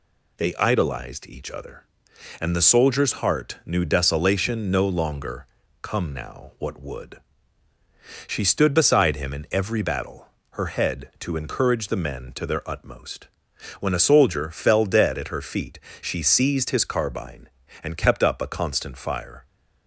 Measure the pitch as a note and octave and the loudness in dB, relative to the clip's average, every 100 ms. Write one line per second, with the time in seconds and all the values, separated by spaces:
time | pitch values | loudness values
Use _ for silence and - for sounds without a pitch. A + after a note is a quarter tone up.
0 | _ _ _ _ F2 - A2 A#2+ D#2 A#1+ | _ _ _ _ -4 0 2 4 2 -2
1 | A#1+ B1+ - C2+ - - - - _ _ | -8 -12 -14 -14 -10 -12 -12 -18 _ _
2 | _ - - - E2+ F2 - A#2+ C3+ B2 | _ -20 -20 -4 0 2 6 6 6 4
3 | C#3+ - G#2 D2 B1 - - F2 E2 F2+ | 0 2 0 0 -4 -14 -2 0 2 4
4 | E2+ D#2+ F2+ G2+ - A#2 G2 F#2+ G2 F2 | 4 4 2 2 0 -2 2 2 2 2
5 | D#2+ D2 B1+ B1 - _ _ _ - G#2+ | 0 -2 -6 -8 -14 _ _ _ -6 -4
6 | E2 C2 G#1+ G1+ - _ D2+ C#2+ C#2 A1+ | -2 -6 -10 -14 -18 _ -6 -6 -10 -10
7 | - - _ _ _ _ _ _ _ _ | -10 -18 _ _ _ _ _ _ _ _
8 | - - - - G#2 - D3+ D3 D3+ A2 | -20 -18 -8 -2 0 4 4 6 4 4
9 | E2+ C2+ C2+ C#2+ - F#2+ G2 A2+ E2+ C2+ | 4 0 -4 -6 -2 -2 0 -2 -2 -2
10 | G#1+ - - _ _ - F2 - E2+ B1+ | -6 -14 -20 _ _ -6 -4 0 -2 -2
11 | B1 _ - D#2+ D2+ - B2+ A#2+ - G#2 | -12 _ -4 -4 -4 0 2 2 0 -2
12 | D#2 B1+ B1+ B1 D#2 D2+ - D2 - A#1+ | -2 -4 -10 -8 -4 -4 -4 -10 -10 -16
13 | - - - _ _ _ - - G2 F2 | -14 -16 -18 _ _ _ -18 -4 0 2
14 | - D3+ B2 D2 D#2 - A#2 A2 G#2+ G#2+ | 6 8 8 2 -6 0 4 4 4 4
15 | E2+ C2+ - D2 - G#2+ B1+ - - - | 4 0 -6 -8 -4 -6 -6 -12 -20 -12
16 | - F2 - - C3+ C#3 - A#2+ - F2 | -8 -2 0 2 2 0 -2 -2 0 -2
17 | D2 A#1 A#1 A1 - _ _ - D2+ E2 | -2 -4 -10 -16 -20 _ _ -10 -8 2
18 | B2 A2+ F2+ - C2+ - E2+ C2 C#2 C2 | 2 4 2 2 -6 -4 -2 -2 -6 -8
19 | - B1 A1 A1+ _ _ _ _ | -6 -6 -8 -18 _ _ _ _